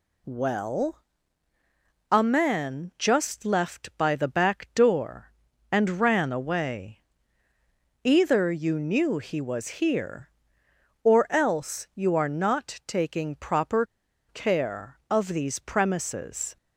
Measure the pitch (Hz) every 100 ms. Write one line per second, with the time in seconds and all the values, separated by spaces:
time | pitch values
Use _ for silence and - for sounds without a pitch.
0 | _ _ - 120 131 110 107 143 294 -
1 | _ _ _ _ _ _ _ _ _ _
2 | _ 214 220 269 330 185 139 135 175 -
3 | - 269 - - 208 190 175 - - -
4 | 156 147 143 170 185 202 - - 240 165
5 | 113 - - _ _ _ _ 202 208 180
6 | 233 214 143 127 135 175 143 113 95 113
7 | _ _ _ _ _ _ _ _ _ _
8 | 254 302 359 233 175 170 160 156 151 233
9 | 339 165 - 156 127 123 - - 330 208
10 | 101 52 - _ _ _ _ _ _ _
11 | 226 220 - 302 285 156 - - - -
12 | 190 165 147 151 190 269 - - - 196
13 | 160 165 156 143 - 156 160 226 233 _
14 | _ _ _ - 220 175 123 101 110 _
15 | _ 220 190 165 139 - - 214 190 180
16 | - 101 - - - - _